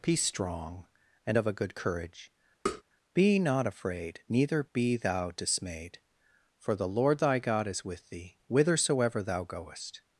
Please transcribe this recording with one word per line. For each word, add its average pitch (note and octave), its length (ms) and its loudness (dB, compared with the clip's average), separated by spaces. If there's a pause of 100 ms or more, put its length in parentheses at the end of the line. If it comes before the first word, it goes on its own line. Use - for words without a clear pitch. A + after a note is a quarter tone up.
Be E3+ 140 4
strong F2 720 -4 (380)
and A2 120 2
of A2+ 100 4
a G#2 80 2
good G2 220 -4
courage; E2+ 560 -6 (840)
be G3 240 6
not C3+ 280 2
afraid, F2 600 -6
neither C#3+ 360 2
be A#2+ 340 0
thou F#2 320 0
dismayed: E2+ 720 -6 (580)
for A2 180 0
the F#2 120 -2
LORD C3 320 2
thy C#3 180 2
God A2 280 0
is F#2+ 200 -6
with F2+ 240 -10
thee F2+ 260 -12 (120)
whithersoever C3+ 760 4
thou F#2 220 -2
goest. - 580 -12 (180)